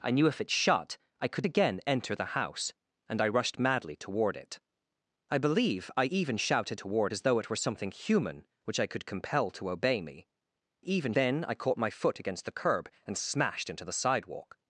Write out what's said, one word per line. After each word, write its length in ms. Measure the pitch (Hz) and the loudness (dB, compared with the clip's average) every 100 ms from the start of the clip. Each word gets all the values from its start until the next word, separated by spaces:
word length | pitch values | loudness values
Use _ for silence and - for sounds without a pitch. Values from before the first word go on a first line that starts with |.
I 80 | - | 2
knew 160 | 131 156 | 4 4
if 140 | - | 4
it 80 | - | -2
shut 480 | - - 123 78 - _ _ | 2 4 2 0 -14 _ _
I 80 | 131 | -4
could 180 | - | -2
again 360 | 156 202 175 92 | 0 4 4 2
enter 300 | - 131 - | 0 0 0
the 220 | 104 92 139 | -4 -2 -2
house, 360 | 98 - - - _ _ _ | -4 -4 -8 -8 _ _ _
and 120 | 113 | 0
I 60 | 110 | 4
rushed 320 | 117 120 - | 2 0 0
madly 380 | 127 127 80 76 | 2 2 -2 -10
toward 400 | - 101 107 76 | -6 0 0 0
it. 240 | - - _ _ _ _ _ _ _ | -12 -18 _ _ _ _ _ _ _
I 80 | 143 | 0
believe 520 | 147 170 233 95 - - | 2 2 2 0 -2 0
I 100 | |
even 320 | 131 190 151 110 | 0 0 0 0
shouted 440 | - 135 104 | 2 0 0
toward, 400 | 110 98 107 101 | -8 -2 0 0
as 120 | 101 | 0
though 180 | 131 117 | 2 2
it 100 | 104 | 0
were 140 | 110 | -2
something 260 | - 107 98 | -2 -2 -6
human 540 | - - 214 98 73 - _ | -6 2 2 2 -6 -16 _
which 160 | - 110 | -6 -2
I 80 | 107 | -2
could 180 | - | -4
compel 460 | - 98 - 147 101 | -6 -6 -2 0 0
to 200 | - 92 | -4 -6
obey 300 | 90 127 120 | 0 2 0
me, 260 | 78 67 _ _ _ _ _ _ | -4 -14 _ _ _ _ _ _
even 320 | 175 190 139 | -2 0 2
then 320 | 110 127 143 170 | 2 2 0 -2
I 60 | |
caught 240 | 117 131 117 | -2 0 0
my 120 | 110 | -2
foot 300 | - 160 - | 0 -2 0
against 240 | - 92 | -6 -6
the 80 | - | -8
curb 360 | - 175 98 - _ | -2 0 0 -4 _
and 120 | - 101 | -8 -6
smashed 520 | - 139 131 - - | -4 0 0 -2 -8
into 160 | 85 | -8
the 80 | - | -8
sidewalk. 640 | - 127 127 85 73 - - | -2 0 0 -2 -14 -14 -20